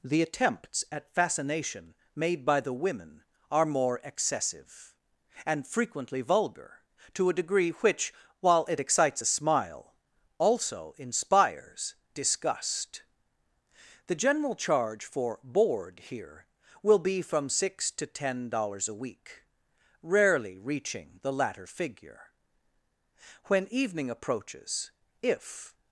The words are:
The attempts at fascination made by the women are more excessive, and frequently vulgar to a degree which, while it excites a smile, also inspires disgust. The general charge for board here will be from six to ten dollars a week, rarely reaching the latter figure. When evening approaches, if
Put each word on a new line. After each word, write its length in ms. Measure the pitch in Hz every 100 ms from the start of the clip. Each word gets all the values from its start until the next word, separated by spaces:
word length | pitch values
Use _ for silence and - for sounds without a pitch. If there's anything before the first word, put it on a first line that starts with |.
The 200 | 131 156
attempts 600 | 165 - 254 196 - - -
at 220 | 151 _
fascination 800 | - 175 - 143 156 139 98 85 _ _
made 280 | - 165 170
by 160 | 127 143
the 140 | 131
women 500 | 127 185 123 82 76 _ _ _
are 140 | 147
more 340 | 160 139 127 120
excessive, 920 | - - - 127 - 78 64 - - _ _ _ _ -
and 220 | - 156 131
frequently 540 | 226 233 151 123 131
vulgar 600 | 123 196 160 - - - _ _ -
to 160 | - 185
a 60 |
degree 340 | 175 165 196 170
which, 420 | - 214 - - - - _
while 260 | 185 170 156
it 140 | 156
excites 420 | 131 - 156 -
a 60 | 110
smile, 680 | - 151 147 90 71 - _ _ _ _ _
also 560 | 185 240 - 98 78 -
inspires 1000 | 127 - - 190 156 76 - - - - _
disgust. 880 | - 135 - 156 - - - - - _ _ _ _ _ _ _ _ - - -
The 100 | 165
general 380 | 247 302 294
charge 500 | 196 - 143 113 110
for 360 | - 143 120 107
board 580 | 131 127 214 113 90 90
here 460 | - 120 80 76 _ _ _ -
will 160 | 208 208
be 220 | 165 190
from 280 | - 156 139
six 400 | - 190 - -
to 140 | - 151
ten 440 | - 143 123 120
dollars 380 | 113 107 101 98
a 60 |
week, 500 | 107 127 92 - - _ _ _ _ _ _
rarely 560 | 165 202 202 151 104 92
reaching 580 | 110 147 - 104 76 -
the 120 | 135
latter 320 | 135 120 95 90
figure. 640 | - 165 104 73 57 - _ _ _ _ _ _ _ _ _ - - -
When 200 | 196 196
evening 400 | 254 262 165 131
approaches, 800 | 117 - 117 - - - - - _ _ _
if 500 | 247 - - - - _ _